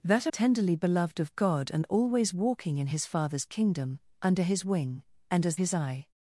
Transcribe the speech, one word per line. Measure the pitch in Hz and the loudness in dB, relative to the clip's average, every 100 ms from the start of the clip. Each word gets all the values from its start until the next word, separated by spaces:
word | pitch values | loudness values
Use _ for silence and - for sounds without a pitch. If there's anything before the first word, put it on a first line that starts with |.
That | 170 220 | 2 2
a | 330 | 2
tenderly | - 240 240 190 165 | 2 2 4 2 2
beloved | 180 175 170 - | 2 2 0 -2
of | 156 - | -6 0
God | 196 151 135 | 0 0 0
and | 156 156 | -2 0
always | 208 247 240 214 | 0 2 2 0
walking | 180 226 247 170 143 | 0 -2 -2 -4 -2
in | 139 | -2
His | 156 - | -4 -2
Father's | 170 151 143 - | -2 -2 -4 -6
Kingdom, | - 214 151 131 135 - _ | 0 0 0 -4 -6 -14 _
under | 190 180 | 0 2
His | 175 190 185 | 2 0 0
wing, | 185 131 127 - - _ | -2 -2 -6 -14 -20 _
and | 180 170 | 0 0
as | |
His | 156 180 | 0 -2
eye | 175 139 131 - _ | 0 -2 -6 -10 _